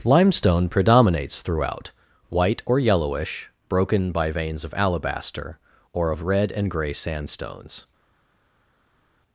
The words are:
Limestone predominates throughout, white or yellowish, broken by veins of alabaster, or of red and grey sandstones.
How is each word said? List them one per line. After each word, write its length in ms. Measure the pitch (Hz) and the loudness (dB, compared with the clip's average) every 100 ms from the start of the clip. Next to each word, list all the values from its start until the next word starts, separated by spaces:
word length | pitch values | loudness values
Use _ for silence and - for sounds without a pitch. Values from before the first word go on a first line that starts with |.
Limestone 640 | 117 147 190 - 98 87 87 | 4 6 6 4 4 4 2
predominates 760 | - 92 120 107 80 69 - | 2 6 6 6 2 -4 -6
throughout, 480 | - 80 69 - - _ _ _ _ | -4 -2 -4 -6 -14 _ _ _ _
white 320 | 87 90 117 | 0 0 0
or 140 | - 131 | 0 0
yellowish, 720 | 120 92 73 69 80 - - _ _ | 4 2 0 -4 -6 -10 -16 _ _
broken 440 | 92 95 104 92 | 0 2 2 0
by 200 | 82 80 | 0 -2
veins 340 | 82 80 78 | -2 -4 -6
of 100 | 73 - | -8 -2
alabaster, 840 | 101 85 71 - - - 73 82 _ _ _ | 0 0 -4 -6 -8 -10 -12 -16 _ _ _
or 200 | 87 82 | -4 -2
of 140 | 78 | -2
red 280 | 85 98 104 | 0 0 0
and 180 | - 98 | -2 -2
grey 220 | 82 76 | -2 -4
sandstones. 920 | 71 - 76 76 - 57 50 - - - _ _ _ _ _ _ _ _ _ _ _ _ _ _ | -4 -6 -6 -6 -8 -8 -12 -12 -14 -14 _ _ _ _ _ _ _ _ _ _ _ _ _ _